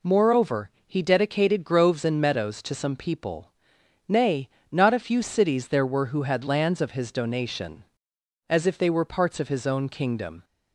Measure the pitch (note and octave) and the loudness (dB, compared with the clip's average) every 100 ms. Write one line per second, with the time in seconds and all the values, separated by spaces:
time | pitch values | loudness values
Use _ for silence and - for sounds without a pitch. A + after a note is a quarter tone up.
0 | F3+ G3 A3 A#3+ A3 A2 G#2 _ _ F#3+ | 2 4 4 4 2 -4 -6 _ _ -4
1 | E3+ F#3 G#3 G#3 G3 G#3 D#3 E3+ F3 D#3 | 2 2 2 2 2 2 2 4 4 4
2 | E3 D3+ D3 B2+ G#2 G#2+ - D3 C#3+ C#3 | 0 2 0 0 -4 -8 -10 -4 -4 -4
3 | - D#3+ G2+ E2 - _ _ _ _ _ | -6 -6 -6 -10 -14 _ _ _ _ _
4 | - G#3 A#3+ D3 C3 _ _ D#3+ G3+ A#3+ | -2 0 2 -2 -6 _ _ 4 4 4
5 | - A#3+ A3 - F3+ C3 B2 C#3+ C3+ C3+ | -2 -4 -2 2 2 2 0 0 0 0
6 | C3+ D3 C3+ B2+ C#3+ C#3+ D#3+ F3+ C#3 C3 | -2 -2 -2 -4 -2 0 0 -2 -4 -4
7 | A#2+ - A#2 B2 A#2+ - E2+ D#2 - _ | -6 -4 -4 -4 -6 -8 -10 -12 -20 _
8 | _ _ _ _ _ E3 F3+ - F3 E3 | _ _ _ _ _ 0 0 0 0 0
9 | E3 - F3+ - C#3+ C3+ C3+ C3+ C3+ - | -2 -2 -2 -2 -4 -4 -2 -2 -4 -4
10 | C3 A#2 F2 F2 _ _ _ | -4 -4 -8 -12 _ _ _